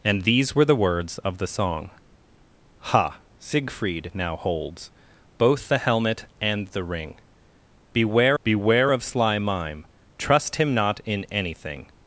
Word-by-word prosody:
And 100 -2 +2
these 125 +5 +3
were 150 +1 +6
the 150 0 +6
words 85 -6 -1
of 95 -2 -5
the 95 - -3
song: 90 -5 -4 1.0
"Ha! - - +2 0.2
Siegfried 105 - -4
now 85 -4 -3
holds 80 -1 -6 0.5
Both 120 -1 +3
the 140 - +4
helmet 115 -3 0
and 105 -2 -1
the 95 0 -5
Ring; 85 -4 -8 0.8
Beware 120 +5 +4
Beware 115 +5 +4
of 130 -3 +1
sly 110 -4 +1
Mime, 85 -7 -4 0.3
Trust 145 -1 +2
him 150 -5 +2
not 105 -2 +1
in 100 -3 -3
anything!" 80 -8 -5
105 Hz, 140 wpm, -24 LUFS, 90-120 Hz, 1.0 s, were